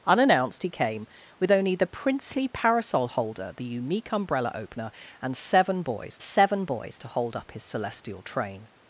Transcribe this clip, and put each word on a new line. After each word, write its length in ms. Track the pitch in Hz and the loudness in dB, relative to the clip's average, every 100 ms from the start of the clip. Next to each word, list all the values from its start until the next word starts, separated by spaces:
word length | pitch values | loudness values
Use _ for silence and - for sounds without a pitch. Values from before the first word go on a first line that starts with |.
| - | 4
Unannounced 560 | 196 269 151 123 - | 6 6 6 4 -2
he 60 | 180 | -6
came, 380 | - 120 110 107 - - - | 0 -2 -2 -10 -18 -20 -2
with 120 | 185 | 4
only 240 | 196 196 | 4 4
the 100 | 185 180 | 2 0
Princely 600 | - 269 269 - 277 269 | 0 0 0 -2 -4 -4
Parasol 600 | - 233 233 226 139 123 | 0 2 2 2 0 0
Holder, 460 | - 110 110 92 | 0 -2 -4 -10
the 80 | - | -8
Unique 480 | 123 120 127 196 - | -6 -4 -2 -4 -2
Umbrella 400 | 214 190 139 120 | -4 0 0 0
Opener, 360 | - 104 - 113 - - - | -4 -8 -8 -10 -10 -20 -8
and 160 | 131 131 | -4 -4
seven 460 | - 190 185 185 | 4 6 6 0
boys 340 | 160 107 - - | -2 -6 -8 -10
seven 440 | - - 196 202 185 | -2 4 4 4 -2
boys 320 | 117 - - | -4 -6 -12
to 80 | 120 | -6
hold 300 | 127 120 113 | -4 -2 -6
up 140 | - | -10
his 120 | 113 | -12
celestial 600 | - 117 104 - - 95 | -8 -6 -6 -6 -10 -12
train. 440 | - - 104 98 110 _ | -6 -4 -4 -8 -18 _